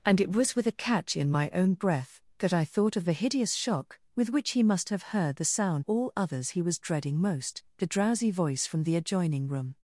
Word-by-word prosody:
And 200 -2 +6
it 195 - +2
was 250 +7 +3
with 240 -1 +1
a 230 - +3
catch 230 -5 -1
in 145 0 0
my 145 0 +1
own 185 +1 +3
breath 160 -9 -2 0.2
that 185 -2 +1
I 165 -2 +3
thought 210 +7 +1
of 205 -5 -2
the 170 - +2
hideous 245 - +1
shock 210 - -2 0.2
with 240 -1 +1
which 295 +1 +1
he 245 -2 +3
must 205 -4 +3
have 200 -2 -5
heard 160 -10 0
the 165 - -4
sound 165 -6 +2
all 240 +4 0
others 140 -10 -2
he 180 - -2
was 170 -2 0
dreading 150 -3 -3
most: 170 - -2
the 190 - -1
drowsy 220 +4 +2
voice 165 -9 0
from 160 -2 -2
the 165 +1 +1
adjoining 165 -5 0
room. 135 -2 -5
180 Hz, 230 wpm, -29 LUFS, 150-215 Hz, 0.2 s, And